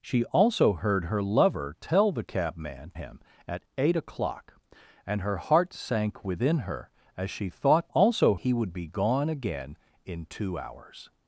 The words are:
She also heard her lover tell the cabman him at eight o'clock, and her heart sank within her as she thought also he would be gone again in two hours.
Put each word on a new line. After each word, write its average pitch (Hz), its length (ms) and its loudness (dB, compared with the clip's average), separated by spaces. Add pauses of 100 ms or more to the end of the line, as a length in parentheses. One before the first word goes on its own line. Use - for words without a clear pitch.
She 120 240 0
also 160 480 4
heard 95 320 0
her 101 160 0
lover 101 580 2
tell 202 320 2
the 123 120 -4
cabman 82 720 -6
him 67 280 -12 (280)
at 87 160 -6 (140)
eight 160 180 2
o'clock, - 580 -6 (520)
and 104 160 -2
her 98 160 -2
heart 170 360 2
sank 107 500 -4
within 117 360 0
her 80 300 -6 (260)
as 95 140 -4
she 95 200 -6
thought 151 420 2
also 156 480 4
he 127 180 -2
would 113 200 -2
be 87 140 -6
gone 117 420 0
again 82 480 -6 (280)
in 82 220 -8
two 92 320 -6
hours. - 500 -14 (180)